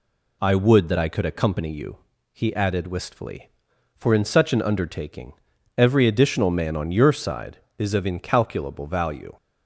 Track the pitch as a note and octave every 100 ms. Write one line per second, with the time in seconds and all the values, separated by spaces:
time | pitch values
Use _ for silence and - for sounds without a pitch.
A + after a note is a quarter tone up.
0 | _ _ _ _ G2 G2 G2+ A2 E2 F2
1 | E2 - E2 - A2 F2+ D#2+ D2+ G#1 -
2 | _ _ _ _ A2+ G#2 G2 F2+ F2 F2+
3 | - _ - - - _ _ _ _ _
4 | B2 G#2+ G2+ D#3+ D#3 A#2+ G#2 G2+ E2 -
5 | D2+ - B1+ - _ _ _ - B2 C#3
6 | A#2+ G#2+ C#3+ - F#2+ F2 D#2+ D#2+ D#2 F#2
7 | C#3+ C3+ - B1 G#1 - _ - G#2 G2+
8 | F#2 F2 - B2+ A2 F2+ C#2 D2 D2 F2
9 | E2 D2 G1+ - _ _